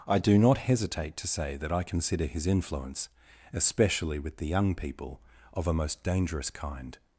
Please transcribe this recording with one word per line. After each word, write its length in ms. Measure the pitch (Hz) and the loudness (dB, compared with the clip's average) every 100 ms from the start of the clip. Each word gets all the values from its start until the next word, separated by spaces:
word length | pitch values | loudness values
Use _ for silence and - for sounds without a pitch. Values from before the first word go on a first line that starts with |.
| - | 2
I 120 | 101 | 2
do 200 | 104 101 | 6 8
not 200 | 117 135 | 8 4
hesitate 580 | - 123 104 - 78 - | 2 0 0 -4 -6 -6
to 100 | 92 | -6
say 280 | - 71 69 | -4 -4 -4
that 160 | 78 | -2
I 100 | 87 | -2
consider 440 | 90 87 - 87 78 | 0 -2 0 0 -2
his 200 | 80 82 | 0 2
influence, 640 | 95 - 71 67 67 - _ _ - - | 2 0 -6 -6 -10 -10 _ _ -20 -10
especially 680 | - - - 104 - 80 76 | 0 0 4 2 2 -2 -4
with 200 | 76 - | -8 -6
the 80 | 78 | -2
young 280 | 90 98 | 0 0
people, 460 | 87 71 - 65 - - - - | 0 -6 -8 -12 -12 -20 -20 -10
of 160 | - 85 | -4 0
a 60 | |
most 300 | 82 78 - | 0 -2 -4
dangerous 460 | 92 92 90 78 - | -2 0 0 -2 -8
kind. 480 | - 73 67 64 - _ | -8 -10 -10 -14 -16 _